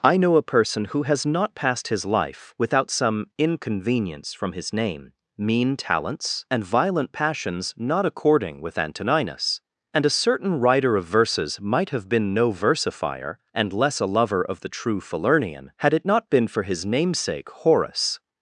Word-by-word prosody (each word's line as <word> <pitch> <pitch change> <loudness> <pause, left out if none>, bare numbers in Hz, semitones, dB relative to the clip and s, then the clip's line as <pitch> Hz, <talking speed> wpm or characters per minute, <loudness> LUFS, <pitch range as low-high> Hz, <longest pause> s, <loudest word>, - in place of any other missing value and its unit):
I 180 - +7
know 180 -2 +5
a 155 - +6
person 105 -1 +2
who 145 +9 -2
has 150 -2 0
not 175 +8 0
passed 125 -5 -1
his - - -2
life - - -2
without 135 +3 +1
some 110 -5 0
inconvenience 115 - -2
from - - -5
his - - -7
name, 100 - -4 0.2
mean 120 +6 +1
talents - - -2
and 125 -5 0
violent 160 - +1
passions 135 - -3
not 160 +12 0
according 150 - +1
with - - -9
Antoninus; 75 -1 0 0.3
and 155 -1 +2
a 145 - +4
certain 195 -8 +1
writer 125 -2 +4
of 95 - 0
verses 110 -4 +1
might 105 - 0
have 120 -9 -5
been 105 -4 +1
no 120 +2 +3
versifier, 70 - -2
and 105 -4 -1
less 135 +5 +1
a - - +1
lover 105 -1 +2
of - - -6
the - - -8
true - - -4
Falernian, 70 -2 0
had 145 - +3
it 160 +3 +1
not 225 +3 +2
been 115 - +4
for - - -2
his 95 -2 -4
namesake 165 - -1
Horace. - - +2
120 Hz, 170 wpm, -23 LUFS, 100-150 Hz, 0.3 s, I